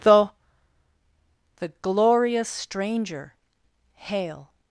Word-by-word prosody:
The 210 -1 +8 1.3
the 175 - -7 0.2
glorious 230 +4 +3
stranger 195 -6 -6 0.6
hail. 160 - -7
205 Hz, 65 wpm, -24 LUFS, 180-225 Hz, 1.3 s, The